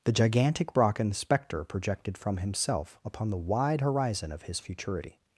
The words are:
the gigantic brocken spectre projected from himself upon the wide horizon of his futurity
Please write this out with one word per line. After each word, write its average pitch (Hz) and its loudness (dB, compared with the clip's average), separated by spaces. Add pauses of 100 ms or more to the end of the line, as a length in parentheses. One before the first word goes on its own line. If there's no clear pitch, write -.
the - 4
gigantic 120 2
brocken 107 4
spectre - 0
projected 95 -4
from 98 -2
himself 95 -4
upon - -4
the 95 -2
wide 127 0
horizon 131 0
of 78 -8
his - -8
futurity - -6 (180)